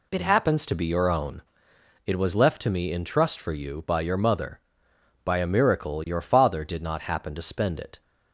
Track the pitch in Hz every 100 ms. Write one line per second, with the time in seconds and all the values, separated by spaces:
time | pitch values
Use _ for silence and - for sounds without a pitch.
0 | _ 185 170 208 156 156 - 85 82 87
1 | 90 82 73 73 _ _ _ _ _ _
2 | - 92 95 98 139 - 117 90 87 87
3 | 87 151 156 - - 78 69 73 - 82
4 | 82 92 110 98 76 - _ _ _ _
5 | _ _ - 90 87 101 135 92 73 76
6 | 80 85 - 127 127 85 78 82 80 78
7 | - 80 - 76 - - 101 80 - -
8 | _ _ _